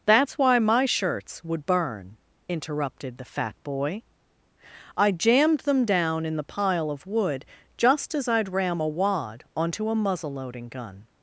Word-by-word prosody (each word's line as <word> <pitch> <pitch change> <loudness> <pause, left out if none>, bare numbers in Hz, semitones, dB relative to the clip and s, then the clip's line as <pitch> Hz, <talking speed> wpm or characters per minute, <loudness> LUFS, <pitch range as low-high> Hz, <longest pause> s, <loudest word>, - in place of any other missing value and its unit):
"That's 230 +8 +6
why 260 -3 +6
my 235 +3 +4
shirts 185 -9 -1
would 165 -2 -5
burn," 115 - -1 0.3
interrupted 150 -6 -5
the 130 - -11
fat 110 -2 -5
boy. 145 +9 -3 0.9
"I 205 0 +5
jammed 255 - +4
them 275 -3 +2
down 165 -5 +1
in 160 0 -3
the 150 - -3
pile 185 -6 -1
of 145 +2 -7
wood 190 - -1 0.3
just 275 +6 +3
as 275 -4 -1
I'd 225 -4 +2
ram 185 -2 -1
a 155 - 0
wad 155 - -2
onto 170 +7 -1
a 225 - 0
muzzle 185 -9 -1
loading 125 -3 -9
gun." 115 -4 -12
175 Hz, 160 wpm, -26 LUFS, 145-220 Hz, 0.9 s, That's